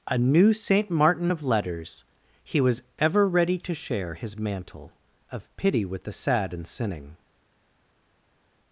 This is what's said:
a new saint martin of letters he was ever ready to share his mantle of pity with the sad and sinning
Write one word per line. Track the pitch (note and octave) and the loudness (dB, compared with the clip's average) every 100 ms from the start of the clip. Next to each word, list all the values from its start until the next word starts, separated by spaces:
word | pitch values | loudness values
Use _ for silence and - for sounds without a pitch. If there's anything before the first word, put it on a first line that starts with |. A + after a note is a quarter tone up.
| - | -2
a | B2 | 0
new | B2 D#3 G#3 | 4 6 6
saint | G#3+ - G3 G#3 | 4 2 0 2
martin | E3 D3+ E3 F3 | 4 4 4 -2
of | E3 | -2
letters | C#3+ A2 F#2+ E2+ D#2+ - _ _ _ _ | 0 0 0 -6 -8 -12 _ _ _ _
he | - D3+ | -4 2
was | B2+ A#2 _ - | 2 0 _ -2
ever | D#3 G3 G3 | 2 2 2
ready | F3 F3 F3+ | 2 2 -2
to | - | -4
share | E3 - A2 F2 | -8 -4 -4 -4
his | D#2+ A2 G2+ | -6 -8 -4
mantle | G#2+ G2 F2 - D2 _ _ _ _ | -4 -4 -8 -14 -16 _ _ _ _
of | A#2+ - - | -12 -12 -2
pity | G3 C#3 F#2+ | 0 0 -2
with | F#2 | -6
the | - | -6
sad | - - A#2+ F#2+ | -6 0 0 0
and | F2 E2 | -6 -8
sinning | - A2 E2 C#2+ D#2+ _ _ _ _ _ _ _ _ _ _ _ _ _ _ _ | -4 -4 -4 -12 -18 _ _ _ _ _ _ _ _ _ _ _ _ _ _ _